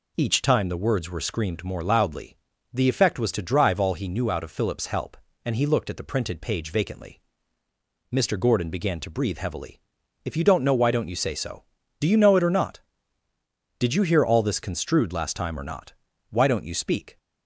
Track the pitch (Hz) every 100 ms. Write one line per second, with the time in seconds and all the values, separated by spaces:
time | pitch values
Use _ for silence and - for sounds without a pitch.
0 | _ - 120 - - 120 92 87 107 101
1 | 85 87 - - 101 85 92 90 85 113
2 | 95 73 55 _ _ _ _ 120 131 -
3 | 185 - 107 - 87 139 123 92 95 87
4 | 95 98 117 87 - - 107 76 - 95
5 | - - _ _ 120 113 143 147 - 90
6 | - 135 117 85 - 95 78 101 101 -
7 | - - _ _ _ _ _ _ _ _
8 | _ 127 - 98 120 107 82 85 98 85
9 | 85 80 127 87 95 71 64 _ _ _
10 | _ _ 127 156 170 180 135 131 117 120
11 | 92 90 - 73 - 50 _ _ _ _
12 | 156 214 208 190 170 190 107 - _ _
13 | _ _ _ _ _ _ _ _ 120 151
14 | 175 165 120 117 104 - - 90 - 165
15 | 98 85 80 - 85 78 69 82 - _
16 | _ _ _ 110 139 113 - 85 - 139
17 | - _ _ _